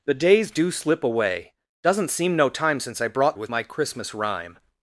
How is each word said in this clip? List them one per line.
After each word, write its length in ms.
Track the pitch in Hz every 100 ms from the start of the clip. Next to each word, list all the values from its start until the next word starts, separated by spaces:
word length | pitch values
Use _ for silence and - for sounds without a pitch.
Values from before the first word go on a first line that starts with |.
the 80 | -
days 380 | 135 170 214 208
do 200 | - 175
slip 320 | - 151 160
away! 500 | 131 113 104 90 87 _ _ _
Doesn't 280 | 165 196 170
seem 240 | - 175
no 140 | 165 135
time 300 | - 156 139
Since 220 | 123 110
I 60 | 117
brought 320 | 131 143 139
With 140 | 110
my 140 | 117
Christmas 500 | 113 - 139 120 104
rhyme. 440 | 107 104 92 85 87 _ _